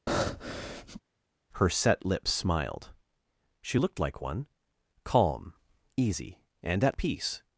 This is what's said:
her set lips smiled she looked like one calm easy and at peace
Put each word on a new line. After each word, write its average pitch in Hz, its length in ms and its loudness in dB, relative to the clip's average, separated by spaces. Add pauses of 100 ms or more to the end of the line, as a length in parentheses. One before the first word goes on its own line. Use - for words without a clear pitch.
(1500)
her 92 160 4
set - 360 2
lips - 260 0
smiled 80 600 -2 (680)
she - 180 0
looked 151 220 2
like 71 220 -2
one 82 260 -4 (560)
calm 82 500 2 (420)
easy 101 480 -2 (180)
and 92 220 0
at - 160 0
peace - 480 -4 (140)